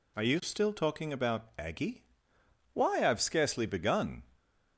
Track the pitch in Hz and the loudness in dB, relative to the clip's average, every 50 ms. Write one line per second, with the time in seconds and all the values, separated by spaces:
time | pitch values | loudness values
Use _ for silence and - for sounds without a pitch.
0 | _ _ _ 107 107 120 139 175 - - - - 208 214 208 - 165 151 151 - | _ _ _ 0 2 2 2 2 0 -4 0 0 0 0 2 0 0 0 0 -2
1 | 160 156 143 135 131 120 113 107 - - - - 76 82 82 - 143 214 254 - | -6 -6 -2 0 0 0 0 -2 -4 -10 -12 -8 -8 -8 -4 -2 -4 -4 -4 -8
2 | _ _ _ _ _ _ _ _ _ _ _ _ _ _ _ 254 254 381 415 349 | _ _ _ _ _ _ _ _ _ _ _ _ _ _ _ 0 0 2 2 4
3 | 214 151 120 - - - - 165 151 - - 131 113 95 98 90 80 107 160 214 | 4 2 2 2 -2 0 2 2 2 2 0 -2 -2 -2 -2 0 2 2 2 2
4 | 151 80 62 60 - - _ _ _ _ _ _ _ _ _ | 0 -4 -6 -12 -16 -20 _ _ _ _ _ _ _ _ _